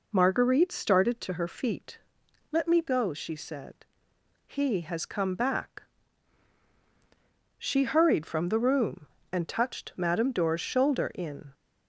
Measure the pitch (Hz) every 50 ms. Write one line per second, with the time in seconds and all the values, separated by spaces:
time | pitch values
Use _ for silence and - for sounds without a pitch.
0 | _ _ - 190 180 185 185 254 247 240 254 269 349 - - - - - 196 180
1 | 190 226 240 - - - 175 156 170 175 - - - 240 185 - _ - - -
2 | _ _ _ _ _ _ _ _ _ _ - 320 - 330 339 339 330 - 262 254
3 | 233 185 147 - - - 160 151 - - 156 143 135 127 - _ - _ _ _
4 | _ _ _ _ _ _ _ _ _ _ - 277 285 277 226 175 160 151 175 165
5 | - _ - 214 190 190 185 190 240 269 226 107 - _ _ - - _ _ _
6 | _ _ _ _ _ _ _ _ _ _ _ _ _ _ _ _ _ _ _ _
7 | _ _ _ _ _ _ _ _ _ _ _ _ - - - 269 269 220 - 311
8 | 339 330 240 156 156 - - 156 170 175 220 226 233 254 277 277 233 139 - -
9 | - _ _ _ _ _ - 180 170 - - - 240 254 - - - - - -
10 | 175 170 170 196 240 269 240 - 170 160 160 170 - - - 254 262 294 269 196
11 | 151 - - - 175 151 143 139 - 139 - _ _ _ _ _ _